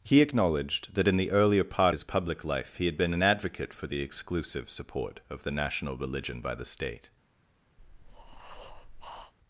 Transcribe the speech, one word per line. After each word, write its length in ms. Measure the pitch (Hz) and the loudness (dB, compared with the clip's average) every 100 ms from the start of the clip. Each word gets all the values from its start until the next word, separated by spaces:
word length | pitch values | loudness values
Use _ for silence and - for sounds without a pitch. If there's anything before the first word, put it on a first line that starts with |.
He 180 | - 139 | 6 6
acknowledged 720 | 147 120 92 76 71 - - | 6 4 4 2 0 -6 -2
that 120 | 98 95 | 2 4
in 100 | 92 | 4
the 120 | 95 | 4
earlier 340 | 101 104 101 | 4 6 4
part 320 | 87 - 92 | 2 4 4
his 140 | 82 | 4
public 380 | - 98 85 80 | -2 -2 -2 -6
life 340 | 78 67 - - | -2 -4 -4 -2
he 100 | 87 | -2
had 100 | 80 | 2
been 160 | 87 | 0
an 100 | 87 | 4
advocate 520 | 95 104 92 - 69 | 4 4 -2 -6 -8
for 120 | - 73 | -8 -6
the 140 | 71 | -4
exclusive 680 | 71 - - 87 78 69 60 | -4 -6 -4 -4 -4 -8 -8
support 500 | - - 69 53 - _ | -10 -6 -6 -6 -10 _
of 140 | 69 | -8
the 80 | 73 | -4
national 480 | 73 71 - 73 65 | -2 -2 -4 -6 -6
religion 420 | 67 67 62 62 | -6 -6 -6 -6
by 140 | 64 | -6
the 100 | 60 | -6
State. 460 | 62 - 67 57 - _ _ _ _ _ _ _ - - - - - - - - - - - - - - - _ | -6 -4 -6 -8 -18 _ _ _ _ _ _ _ -20 -20 -20 -20 -20 -20 -18 -16 -16 -18 -16 -16 -14 -16 -18 _